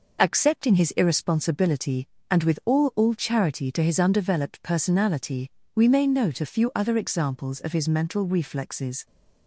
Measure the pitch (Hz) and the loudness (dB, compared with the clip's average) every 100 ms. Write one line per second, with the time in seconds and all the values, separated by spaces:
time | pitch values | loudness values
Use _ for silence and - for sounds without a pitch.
0 | _ - 185 - 285 320 262 180 170 - | _ 0 0 2 0 0 2 4 2 2
1 | 175 156 - 160 - 147 180 147 - 127 | 0 0 0 -2 -2 0 0 0 -2 -4
2 | 127 - _ 175 160 156 - 277 294 - | -6 -18 _ 2 2 0 2 2 2 2
3 | 226 220 - 226 175 - 131 - 165 165 | 0 0 -2 0 0 -2 -4 0 0 2
4 | 180 202 185 170 143 - - 170 - 180 | 2 2 0 -2 -2 -8 -4 -2 0 0
5 | 208 151 - 131 131 - - - 233 277 | 0 -2 -4 -6 -8 -14 -6 2 4 4
6 | 285 269 208 131 151 - 233 - 208 226 | 2 2 0 -2 -4 0 -2 -2 -2 -2
7 | - 175 143 131 135 135 160 165 147 160 | -2 -2 -2 -4 -8 -6 -4 -2 0 0
8 | 165 208 185 185 151 143 131 - 131 131 | 0 -2 -2 -2 -2 -6 -8 -8 -8 -8
9 | - _ _ _ | -16 _ _ _